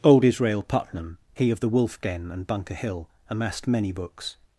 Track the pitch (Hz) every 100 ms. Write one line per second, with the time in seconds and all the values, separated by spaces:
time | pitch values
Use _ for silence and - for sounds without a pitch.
0 | 156 139 123 113 117 104 - 131 - 90
1 | 82 85 _ - 123 113 113 120 117 -
2 | 101 87 87 90 92 101 92 85 113 90
3 | 82 _ _ 110 113 - - 117 101 92
4 | 87 - - - _